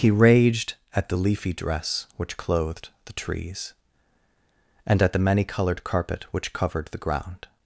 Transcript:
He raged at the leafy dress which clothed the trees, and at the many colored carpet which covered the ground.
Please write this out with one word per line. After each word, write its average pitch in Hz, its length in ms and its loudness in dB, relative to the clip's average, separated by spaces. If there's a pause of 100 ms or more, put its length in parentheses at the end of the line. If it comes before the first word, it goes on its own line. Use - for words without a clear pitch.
He 117 80 6
raged 117 640 6 (220)
at 98 140 0
the 95 60 -2
leafy 95 380 0
dress 80 540 -6 (100)
which - 180 -8
clothed 82 540 -2 (160)
the - 80 -18
trees, 85 600 -8 (1080)
and 101 160 2
at 95 140 4
the 95 60 0
many 98 240 2
colored 92 400 -2
carpet - 480 -4
which - 220 -6
covered 82 380 -4
the - 120 -12
ground. 82 420 -6 (200)